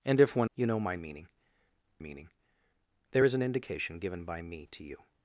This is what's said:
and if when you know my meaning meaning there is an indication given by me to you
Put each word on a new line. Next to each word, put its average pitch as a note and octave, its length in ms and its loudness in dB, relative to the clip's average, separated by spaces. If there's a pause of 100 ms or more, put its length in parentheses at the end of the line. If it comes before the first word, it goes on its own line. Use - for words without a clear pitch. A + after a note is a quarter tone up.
and C3+ 160 4
if C#3+ 160 8
when A#2 200 4
you B2 120 0
know A2+ 120 0
my F#2 180 -2
meaning D#2 300 -12 (720)
meaning D2+ 320 -14 (840)
there C3 120 6
is C3 120 4
an C3 80 0
indication B2 560 -4
given F2+ 260 -6
by E2+ 160 -8
me E2+ 300 -12
to - 120 -16
you C#2 140 -12 (280)